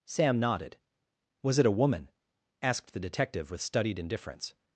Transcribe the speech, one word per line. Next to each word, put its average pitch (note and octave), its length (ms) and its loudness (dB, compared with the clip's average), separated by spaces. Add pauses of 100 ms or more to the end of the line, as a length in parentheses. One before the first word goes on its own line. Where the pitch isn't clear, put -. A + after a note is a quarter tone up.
Sam C3 320 2
nodded. A2+ 380 -2 (640)
"Was C3+ 160 2
it C3 80 6
a G2+ 100 4
woman?" A2 320 0 (500)
asked - 340 -4
the - 60 -6
detective F2+ 520 -4
with F2 100 -8
studied G#2+ 380 -2
indifference. E2 560 -8 (200)